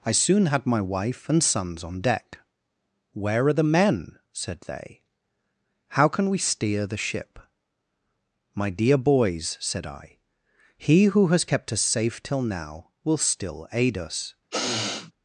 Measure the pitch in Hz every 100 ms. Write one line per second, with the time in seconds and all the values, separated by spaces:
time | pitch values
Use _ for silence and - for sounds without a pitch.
0 | - 110 - 202 175 143 123 113 95 95
1 | 107 127 - 160 - 110 90 82 85 92
2 | 120 107 _ - _ _ _ _ _ _
3 | _ 104 101 113 139 147 156 160 202 107
4 | - - _ - - 85 - 69 - -
5 | _ _ _ _ _ _ _ _ _ -
6 | 151 - 196 190 - - 107 101 101 107
7 | - 101 - - - _ _ _ _ _
8 | _ _ _ _ _ 101 101 90 113 139
9 | 131 139 107 82 80 - - 95 80 71
10 | 80 _ _ _ _ _ _ _ - 165
11 | 208 202 180 170 - 139 - 104 - 117
12 | 113 - - 139 120 90 76 78 _ _
13 | 156 156 - - 92 76 80 113 127 95
14 | 80 - - _ _ - 127 113 107 -
15 | - _